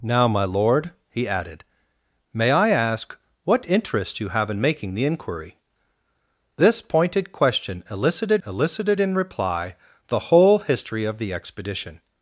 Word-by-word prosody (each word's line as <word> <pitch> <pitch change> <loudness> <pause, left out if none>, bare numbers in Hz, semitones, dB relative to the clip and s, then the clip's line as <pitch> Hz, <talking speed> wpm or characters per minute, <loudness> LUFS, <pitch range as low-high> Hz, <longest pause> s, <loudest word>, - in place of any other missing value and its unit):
"Now, 120 +1 +3
my 100 -3 +1
Lord," 115 - +1 0.2
he 120 +1 -3
added, 95 -3 -5 0.7
"may 115 +2 +2
I 210 +11 +5
ask 115 - 0 0.3
what 225 0 +1
interest 195 +3 -1
you 105 -3 -5
have 110 0 -1
in 105 -2 -4
making 140 -8 -1
the 125 +6 -1
inquiry?" 115 - -5 1.0
This 225 +7 +5
pointed 180 +3 0
question 100 - 0
elicited 190 - +1
elicited 205 +5 -1
in 195 -1 +1
reply 95 - -3 0.3
the - - -1
whole 190 +5 +9
history 120 - -3
of 110 0 -4
the 110 -5 -5
expedition. 85 - -7
125 Hz, 140 wpm, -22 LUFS, -, 1.0 s, whole